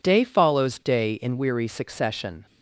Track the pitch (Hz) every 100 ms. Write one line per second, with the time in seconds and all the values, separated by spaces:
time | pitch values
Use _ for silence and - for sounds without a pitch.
0 | 185 202 254 - 165 143 135 - - 123
1 | 110 110 123 123 135 120 113 - 131 -
2 | 113 - 101 80 - _